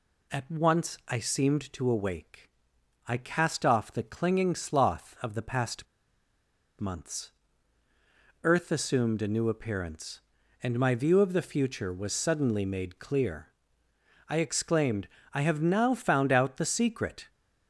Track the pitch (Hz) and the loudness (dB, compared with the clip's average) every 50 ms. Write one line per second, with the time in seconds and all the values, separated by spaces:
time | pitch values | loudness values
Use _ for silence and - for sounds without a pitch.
0 | _ _ _ _ _ _ - 139 131 - 165 151 160 165 160 170 160 - - - | _ _ _ _ _ _ -8 -8 -6 -6 -4 2 2 4 4 4 0 -2 -10 -14
1 | _ - 131 117 110 - - - 135 139 147 147 135 - - - 131 123 120 107 | _ -6 -6 -4 -4 -4 -2 2 2 2 2 0 -2 -6 -8 -2 0 0 0 0
2 | 98 98 90 80 - _ - - - _ _ _ _ _ _ _ _ _ _ _ | 0 -2 -4 -6 -10 _ -20 -20 -20 _ _ _ _ _ _ _ _ _ _ _
3 | _ - 120 127 - - - - 160 160 - - - 147 120 107 - - - 123 | _ -4 -4 -4 -4 -6 0 0 0 0 0 0 4 4 4 4 2 -4 -6 -6
4 | 110 - - - 170 175 185 190 190 185 160 - - - - 139 127 101 85 - | -6 -6 -6 -2 0 0 2 2 2 0 0 -2 -6 -2 2 4 4 4 2 -2
5 | - - - - - 117 104 113 113 - - 127 117 - - - - _ _ _ | -10 -20 -12 -10 -8 -6 -6 -8 -8 -4 -4 -4 -2 -4 -6 -14 -14 _ _ _
6 | _ _ _ _ _ _ _ _ _ _ _ _ _ _ _ _ 104 98 90 78 | _ _ _ _ _ _ _ _ _ _ _ _ _ _ _ _ -6 -6 -6 -8
7 | 71 - - - - - _ _ _ _ _ _ _ _ _ _ _ _ _ _ | -12 -12 -12 -12 -12 -14 _ _ _ _ _ _ _ _ _ _ _ _ _ _
8 | _ _ _ _ _ _ _ _ - 165 170 175 170 - 165 139 - - 139 127 | _ _ _ _ _ _ _ _ 2 4 4 4 2 -2 -4 -4 -2 0 0 2
9 | 120 113 110 104 110 101 107 113 113 113 110 - - 113 104 95 90 85 78 - | 2 2 0 -2 -2 -2 0 0 0 0 -2 -4 -6 -6 -4 -4 -4 -6 -10 -12
10 | - - - - _ _ _ _ _ _ _ _ - 127 120 120 131 127 127 117 | -14 -16 -16 -18 _ _ _ _ _ _ _ _ -6 -4 0 2 2 2 2 2
11 | 139 156 180 196 202 185 180 180 - - - 147 135 127 - - 104 92 90 92 | 2 4 4 4 4 4 2 -2 -2 0 0 0 0 0 -2 -6 -6 -6 -4 -4
12 | 101 101 - - - 170 165 151 143 123 107 104 98 95 98 95 92 90 - _ | -4 -4 -4 -2 0 -2 0 2 2 2 2 2 0 -2 -2 -4 -4 -6 -10 _
13 | - - 143 139 127 98 80 73 78 _ _ _ _ _ _ _ _ _ _ _ | -8 -4 -2 0 0 0 -4 -8 -14 _ _ _ _ _ _ _ _ _ _ _
14 | _ _ _ _ _ - 147 160 160 - - - - - 170 160 147 131 107 101 | _ _ _ _ _ -4 -2 -2 -2 -2 -2 -4 0 2 2 2 4 2 0 -2
15 | 98 - - - _ - - 143 143 165 160 147 156 170 185 214 233 254 254 - | -4 -8 -16 -20 _ -8 -4 0 0 0 2 2 2 2 2 2 2 2 0 0
16 | - - 160 135 139 135 135 127 131 135 - - 170 - - - 233 233 233 - | 2 2 4 4 4 4 4 4 4 2 -2 -4 -4 -2 0 0 0 0 0 -2
17 | 104 80 - - - - _ _ _ _ _ _ _ | -6 -6 -6 -14 -20 -20 _ _ _ _ _ _ _